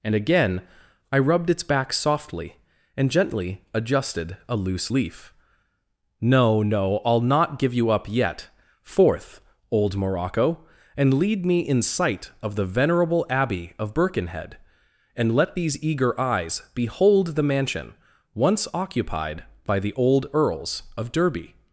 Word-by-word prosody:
And 110 0 0
again 105 - +2 0.5
I 135 - +5
rubbed 170 +5 +2
its 170 -1 +1
back 135 -4 0
softly, 150 - -2 0.4
and 135 -1 +1
gently 95 - -1
adjusted 115 - -2
a 120 - -3
loose 95 +1 -3
leaf: 130 -1 -3 0.9
No, 115 -3 +5
no, 105 -1 0
I'll 115 0 +3
not 145 +1 +2
give 135 -2 +1
you 120 -2 +1
up 105 -2 +1
yet. 120 +5 -2 0.3
Forth, - - +2 0.3
old 105 -2 +1
Morocco! 95 - -1 0.3
and 135 -1 +4
lead 185 +6 +1
me 175 -1 +3
in 135 -7 +1
sight - - -1
of 105 -2 -6
the 105 -2 -1
venerable 170 - +2
Abbey 100 -10 -1
of 105 +2 -7
Birkenhead; 125 - -2 0.6
and 115 -1 +1
let 150 +9 +2
these 160 -6 -3
eager 130 -6 0
eyes 110 -11 -1
behold 175 - +3
the 155 - +1
mansion 135 -2 -1 0.4
once 205 +3 +2
occupied 90 - -4 0.2
by 100 -2 0
the 105 +1 -3
old 135 +1 +3
earls 155 0 0 0.2
of 115 +1 -6
Derby! 170 - -1
125 Hz, 140 wpm, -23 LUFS, 105-155 Hz, 0.9 s, I